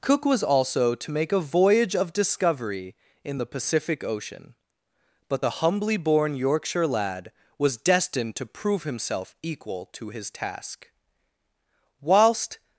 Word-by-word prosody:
Cook 285 +2 +2
was 270 -5 +3
also 130 -3 +2
to 150 - -9
make 155 +1 -2
a 200 - +4
voyage 190 +7 +4
of 185 -2 0
discovery 125 - -1 0.3
in 140 -2 -6
the 120 - -3
Pacific 155 +5 -2
Ocean. 105 -1 -7 0.7
But - - -3
the - - -2
humbly 205 +5 +2
born 155 -3 +2
Yorkshire 155 +5 0
lad 100 - -4 0.2
was 145 -4 +1
destined 145 -8 +1
to 130 - -5
prove 200 - -3
himself 115 -9 -5
equal 150 - -8
to 110 - -11
his 105 -1 -8
task. - - -9 1.1
Whilst 220 - +4
150 Hz, 135 wpm, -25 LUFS, 120-185 Hz, 1.1 s, a